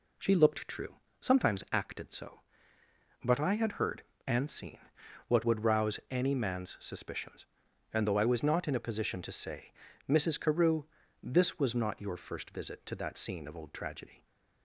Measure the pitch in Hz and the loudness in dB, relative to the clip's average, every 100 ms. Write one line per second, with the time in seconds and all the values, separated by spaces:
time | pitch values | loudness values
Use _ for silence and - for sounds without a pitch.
0 | _ _ - 190 151 - - - - - | _ _ 2 8 6 6 -10 -8 -8 -10
1 | _ _ - 269 123 98 - 104 - - | _ _ 4 6 6 0 0 -2 -2 -10
2 | 85 - - - _ _ _ _ _ _ | -8 -10 -10 -14 _ _ _ _ _ _
3 | _ _ 113 123 156 214 226 - 98 - | _ _ 2 2 4 0 -2 0 -2 -2
4 | - _ - 120 147 - 85 - - - | -16 _ -2 -2 0 -6 -8 -14 -20 -20
5 | - - - 117 117 107 110 110 107 - | -20 -20 2 2 4 2 4 4 2 -2
6 | _ 127 135 135 104 92 90 - - 95 | _ -2 0 0 -2 -4 -8 -10 -10 -10
7 | - - - - - _ _ _ _ 110 | -8 -8 -8 -16 -20 _ _ _ _ 0
8 | 104 101 113 120 147 165 165 131 - 107 | 2 2 2 2 2 0 0 -2 -2 -2
9 | 104 95 87 - - 76 - - - - | -2 -4 -6 -6 -6 -8 -12 -20 -20 -16
10 | - 151 170 147 - 156 165 160 143 _ | 2 2 2 0 0 4 2 2 -4 _
11 | _ _ - 139 180 - 131 120 107 - | _ _ 0 2 2 0 0 0 -2 -2
12 | 101 90 - 90 - 95 85 - - 95 | -6 -6 -6 -8 -8 -8 -8 -10 -8 -6
13 | 85 - - 90 76 82 78 - 82 78 | -4 -4 -6 -6 -8 -10 -10 -8 -8 -8
14 | - - _ _ _ _ | -14 -20 _ _ _ _